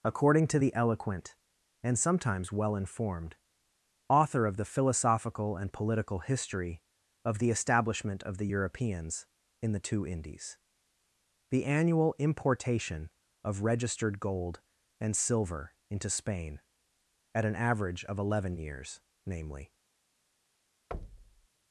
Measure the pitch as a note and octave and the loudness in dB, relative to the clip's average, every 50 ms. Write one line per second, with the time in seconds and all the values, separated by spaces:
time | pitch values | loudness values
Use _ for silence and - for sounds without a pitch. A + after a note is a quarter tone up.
0 | - A2 - - C#3+ C#3+ D3+ D#3 D#3+ C3 - D3 C#3 B2 - A#2 A#2+ A#2 A2+ - | 0 -2 0 4 6 6 8 6 6 4 4 4 2 4 4 2 2 2 2 0
1 | - A2 G2 E2+ - - - _ _ _ _ _ _ _ _ _ - A#2+ B2 A2+ | -2 -4 -4 -4 -6 -12 -20 _ _ _ _ _ _ _ _ _ -2 0 0 2
2 | - E3 F3+ F#3 - B2 G2 F#2 F#2 - G#2 G#2 G#2+ G#2+ G#2 G2+ F#2+ F#2 - - | 2 2 2 2 2 0 0 0 -2 -4 -2 0 0 2 0 0 -2 -4 -4 -4
3 | A#2 G#2 F2+ E2 E2 E2 - _ _ _ _ _ _ _ _ _ _ _ _ _ | -2 -2 -2 -4 -8 -10 -12 _ _ _ _ _ _ _ _ _ _ _ _ _
4 | _ _ C3 D3 D#3 - - C3 A2+ G#2+ F#2+ A2 G#2 - - C#3+ C3+ C3 A#2+ - | _ _ 6 6 6 4 2 2 2 2 2 -2 -6 -2 0 2 2 4 2 4
5 | - A#2+ A2+ A2+ - A#2 - - G#2+ G#2 G2+ F2+ G2+ G2 - - G#2+ A2 A2+ A2 | 4 4 4 4 0 -6 -4 -2 -2 -2 -2 -4 -4 -6 -4 -2 0 0 0 0
6 | G2+ - G#2 F2+ - - C3+ C3 - - - F#2+ F2+ F2 E2+ - _ _ _ _ | 0 -2 -4 -6 -2 -2 -2 -2 -2 -4 -4 -4 -4 -4 -8 -10 _ _ _ _
7 | _ _ _ _ _ A2+ A2 G2+ B2 A#2 A2 - - - A#2+ A#2+ A2+ A2+ G#2+ - | _ _ _ _ _ -4 0 2 2 2 2 2 2 4 4 4 4 2 -2 -2
8 | - G#2+ G2 F#2+ - - F#2+ F#2 G#2 G2+ G2+ G2 G2 F#2 - - B2+ A2+ F#2+ E2+ | -4 -4 -6 -4 -6 -8 -6 -4 -2 0 0 0 0 -2 -2 -2 -2 -2 -2 -4
9 | D#2+ D#2+ - - - _ _ _ _ _ _ _ - A2+ G#2 G2 - - A#2 G#2 | -6 -6 -8 -10 -10 _ _ _ _ _ _ _ -4 -2 -2 -2 -2 -2 -2 -2
10 | F#2 D2 F2+ E2 D2+ D2+ - - - - - _ _ _ _ _ _ _ _ _ | -2 -2 -6 -6 -8 -10 -12 -12 -14 -16 -16 _ _ _ _ _ _ _ _ _
11 | _ _ _ _ _ _ _ _ _ _ C3 B2+ - C#3 C#3+ D3+ E3 E3+ E3 D#3+ | _ _ _ _ _ _ _ _ _ _ 0 0 2 2 2 4 4 4 6 4
12 | D#3+ D#3+ - - C#3+ D#3 D3 - - C#3+ B2+ - - C3 A#2+ A2 - - F2+ D#2 | 4 2 2 2 2 2 2 2 2 2 2 2 2 0 0 0 0 -4 -6 -6
13 | D#2 D#2+ _ _ _ _ _ _ - G#2+ G2+ G2 G2+ A2+ A#2 A#2+ A#2+ A2+ - - | -8 -10 _ _ _ _ _ _ -6 -4 -2 0 0 0 2 0 0 -4 -4 -2
14 | A#2 A2 G2+ G2+ - G2+ F#2+ F#2 F2 F2 E2+ - _ _ _ _ _ _ _ _ | -2 -2 -2 -2 -4 -4 -2 -2 -4 -4 -6 -10 _ _ _ _ _ _ _ _
15 | A2 A2 G#2 - - - A#2+ A2+ G#2+ E2+ E2+ D2 C#2 - _ _ _ _ G#2 G2 | -4 -2 -2 -2 0 0 2 0 0 -2 -4 -8 -8 -10 _ _ _ _ -6 -6
16 | - G2+ - - - A2 G2+ F2 E2 D#2 D2+ D#2 _ _ _ _ _ _ _ _ | -4 -4 -6 -4 -4 -4 -4 -4 -6 -8 -10 -12 _ _ _ _ _ _ _ _
17 | _ _ _ _ _ _ _ A2+ A2 G#2+ G#2+ F2+ A#2 A#2 A#2+ G#2+ G2+ F2+ F2+ - | _ _ _ _ _ _ _ 0 0 0 0 2 2 2 2 2 0 -2 -4 -6
18 | - - G2+ G2 G2+ G2+ G#2 G#2+ F#2+ F#2+ F2+ E2 D#2 D2+ C#2+ C2 B1+ - - - | -6 -6 -4 -2 0 0 0 0 0 -2 -4 -4 -6 -8 -10 -10 -12 -14 -16 -18
19 | _ _ _ _ _ G2 F#2 E2 D#2 D#2 D2 C#2 C#2 _ _ _ _ _ _ _ | _ _ _ _ _ -8 -8 -8 -8 -10 -12 -12 -14 _ _ _ _ _ _ _
20 | _ _ _ _ _ _ _ _ _ _ _ _ _ _ _ _ _ _ - - | _ _ _ _ _ _ _ _ _ _ _ _ _ _ _ _ _ _ -14 -14
21 | - - - - - _ _ _ _ _ _ _ _ _ | -14 -16 -20 -20 -20 _ _ _ _ _ _ _ _ _